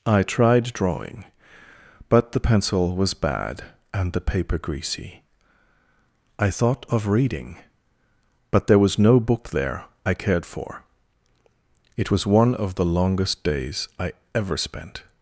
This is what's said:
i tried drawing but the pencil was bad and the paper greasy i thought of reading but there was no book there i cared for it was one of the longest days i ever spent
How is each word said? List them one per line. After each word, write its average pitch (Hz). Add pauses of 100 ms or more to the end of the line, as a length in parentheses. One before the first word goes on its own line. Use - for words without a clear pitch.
i 104
tried 120
drawing 87 (840)
but 117
the 131
pencil 95
was 92
bad 57 (300)
and 90
the 90
paper 87
greasy - (1160)
i 101
thought 120
of 110
reading 101 (920)
but -
there 104
was 101
no 113
book 117
there 67 (220)
i 95
cared 87
for - (1120)
it 104
was 101
one 113
of 92
the 90
longest 92
days 71 (100)
i 92 (240)
ever 95
spent - (200)